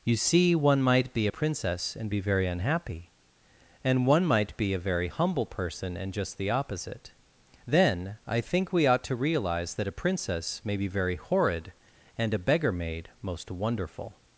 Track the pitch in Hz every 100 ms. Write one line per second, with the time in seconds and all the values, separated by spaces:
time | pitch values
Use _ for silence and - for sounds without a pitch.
0 | - 117 - 170 180 165 143 139 131 127
1 | 127 113 104 - 156 147 92 87 - -
2 | 110 101 98 95 92 87 107 165 - 82
3 | 85 _ _ _ _ _ _ _ 131 131
4 | 127 156 180 113 104 - 104 95 92 87
5 | 87 - 180 160 110 - 87 - 92 87
6 | 95 98 95 - 98 123 143 90 - -
7 | - _ _ _ _ - - 156 175 87
8 | 95 107 - 117 - 180 185 175 139 127
9 | - 120 147 160 92 85 87 - 98 -
10 | 175 185 - 85 85 - 107 101 98 95
11 | 90 90 - 190 143 85 78 - _ _
12 | - - 113 101 90 165 143 90 82 82
13 | 82 _ 101 85 - 90 110 117 87 -
14 | 107 - _